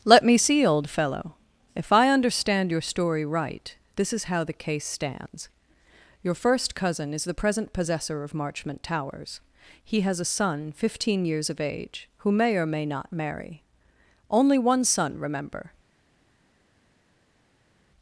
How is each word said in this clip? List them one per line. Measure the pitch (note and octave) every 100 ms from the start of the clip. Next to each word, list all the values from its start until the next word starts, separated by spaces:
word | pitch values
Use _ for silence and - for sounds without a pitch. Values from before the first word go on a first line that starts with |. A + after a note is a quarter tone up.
"Let | G#3+ A#3
me | A#3 A#3+
see, | - D4
old | A#3 D3+ D3
fellow; | - D3 - D#3+ - _ _ _
if | - -
I | G#3 C4
understand | C4+ B3 - - G3 F#3
your | E3
story | - - F3 D#3
right, | D3+ E3 D3 - - - _ -
this | G3
is | A3
how | - F3+
the | D#3+
case | - - D3+ -
stands: | - C#3+ - - - - _ _ _ _ - - _
your | F3+
first | E3+ A#3+ B3+ -
cousin | - F#3+ E3 D3
is | D3+
the | F3+
present | E3+ G#3 G#3 G#3+
possessor | F#3 E3+ D#3+ - D3+
of | D3
Marchmont | D#3 D3 - D3+ C#3
Towers; | - E3 C#3 - D3 - _ _ - -
he | - G#3+
has | F#3+ F3
a |
son, | E3+ - G3+ D3 D#3
fifteen | D3 A3 - - G3
years | E3+ D#3 D3+
of | D#3+
age, | D3 - - - - _
who | G#3
may | G#3 A#3
or | G3
may | D#3+ D#3
not | D3+ C#3 -
marry; | E3+ D3+ D3+ - D3+ _ _ _ _ _ _ _
only | G#3+ C#4 C#4
one | A#3 B3+
son, | B3 - D#3 -
remember. | D3 D3 D3 - - _ _ _ _ _ _ _ _ _ _ _ _ _ _ _ _ _ _ _ _ _ _ _